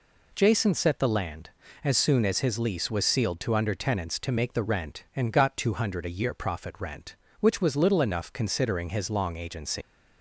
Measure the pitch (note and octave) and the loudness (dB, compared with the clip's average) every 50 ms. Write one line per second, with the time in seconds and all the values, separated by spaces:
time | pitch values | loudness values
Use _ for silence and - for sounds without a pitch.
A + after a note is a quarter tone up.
0 | _ _ _ _ _ _ - - G3 G#3 A3+ - - G#3+ F3 - - E3 D3 _ | _ _ _ _ _ _ 0 4 4 4 6 6 4 2 2 4 2 0 2 _
1 | C#3 A#2+ G#2+ G#2 F#2 E2 D2+ D#2+ D#2 - _ _ _ - - - - C#3+ C3 - | 2 2 2 0 0 -2 -8 -12 -14 -18 _ _ _ -20 -20 -4 -2 0 0 2
2 | - - C#3 B2+ A2 G2 F#2 - - B2+ G#2 A#2 A#2 A#2 F#2+ E2+ - - A2 G#2 | 4 4 4 4 4 2 2 0 0 -2 -2 0 -2 -2 -2 -2 -4 -2 -2 0
3 | - - - C3+ A#2 F#2+ F2 - - - A2+ A2 A2 G#2+ G2 - - C#3 B2 F#2+ | 0 0 2 2 2 0 0 -2 -2 0 0 2 2 0 -2 -2 -2 -2 -2 -2
4 | E2+ E2 - - - - B2+ A#2 A#2+ B2+ _ A#2+ G#2 A2 A2 F#2 D#2+ D2 - - | -2 -4 -8 -6 -2 -2 0 0 0 0 _ -4 0 0 0 0 -2 -6 -12 -16
5 | - _ _ C3+ B2 A2+ G2+ D3 C3+ C3+ _ - - B2 G2 - A#2 G#2 F2+ F2 | -20 _ _ -2 -2 2 4 4 4 4 _ -2 -2 -2 0 0 -2 -2 -2 -4
6 | D#2+ F2 F2 F#2 A2+ A#2+ - - - G#2 F2 - - F#2 - - G2 D#2+ D2 - | -6 -6 -4 -4 -4 -4 -4 -4 -4 -4 -4 -4 -8 -12 -10 -8 -10 -10 -10 -12
7 | - - - _ _ _ _ _ - A3 - - F#3+ D#3 B2 C#3+ D#3+ G3 G3+ E3+ | -14 -18 -20 _ _ _ _ _ 2 2 2 4 0 0 2 4 2 4 4 4
8 | C#3+ G#2+ F2 E2+ - - _ - A2+ G2 - - C3+ A#2 G2 F2 F2 E2+ F#2 A2 | 2 2 0 -2 -4 -6 _ -4 -2 -2 0 -2 0 0 0 -2 -2 -2 -4 -4
9 | F2+ - G#2+ G2+ F#2+ F2 E2+ E2 E2+ E2+ - E2 D2+ - - - - _ _ _ | -2 -2 -2 -2 -2 -2 -4 -6 -8 -8 -8 -10 -8 -6 -8 -8 -8 _ _ _
10 | _ _ _ _ | _ _ _ _